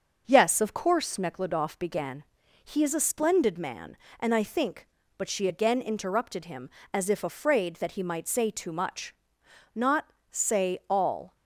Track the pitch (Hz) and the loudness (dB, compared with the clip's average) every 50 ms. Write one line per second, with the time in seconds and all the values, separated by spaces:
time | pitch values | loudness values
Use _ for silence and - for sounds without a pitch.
0 | _ _ _ _ _ - 254 254 185 165 - - 220 202 - - - 339 349 320 | _ _ _ _ _ 8 8 8 8 8 4 2 0 0 -2 0 2 4 4 4
1 | - - - - 185 170 - - 185 180 175 160 151 156 - _ 180 170 - 170 | 2 -2 -6 -4 -4 -4 -2 -4 -4 -2 0 -2 -2 -4 -4 _ -6 -4 -4 -4
2 | 143 135 131 147 - _ _ _ _ _ _ _ _ - - 294 302 277 285 311 | -4 -4 -8 -12 -16 _ _ _ _ _ _ _ _ -4 0 2 2 2 2 0
3 | - - - - 302 330 370 381 269 214 170 170 165 135 117 85 82 - - _ | 0 0 0 0 2 4 4 4 4 2 0 -2 -8 -8 -8 -10 -14 -16 -16 _
4 | - - - - - 233 233 220 214 - - 349 285 190 - - - _ _ _ | -20 -20 -10 -4 -2 0 2 0 0 -2 -2 -2 -2 -2 -4 -12 -20 _ _ _
5 | _ _ _ - 190 - - - 202 185 170 - 214 220 240 262 233 - 220 196 | _ _ _ -10 -8 -6 -4 -2 -2 -2 0 0 0 2 2 0 -2 -4 -6 -4
6 | - 185 185 226 254 - - 185 160 170 147 127 123 143 - - - _ - 202 | -4 -2 -2 -2 -2 -2 -10 -10 -10 -10 -12 -12 -12 -14 -18 -20 -14 _ -4 -2
7 | 185 196 208 - - 170 - - - 302 294 226 185 175 165 - 185 170 - 202 | 0 0 0 0 0 -8 -8 -2 2 2 2 2 2 -2 -4 -6 -8 -6 -4 -6
8 | 185 175 170 165 160 - - 247 226 220 - - - 180 160 165 185 - - - | -4 -4 -4 -4 -4 -4 -2 0 -2 -2 -4 -6 -10 -8 -6 -4 -6 -6 -6 -10
9 | - - _ _ _ _ _ _ _ _ - - _ _ _ 220 240 269 285 311 | -14 -14 _ _ _ _ _ _ _ _ -20 -20 _ _ _ -2 0 2 0 0
10 | - _ _ _ _ _ - - - - 226 202 190 185 180 - _ - 190 202 | -2 _ _ _ _ _ -6 -4 -2 0 0 0 0 0 -2 -6 _ -2 0 0
11 | 180 151 107 78 73 185 _ _ _ | 2 0 -2 -4 -10 -16 _ _ _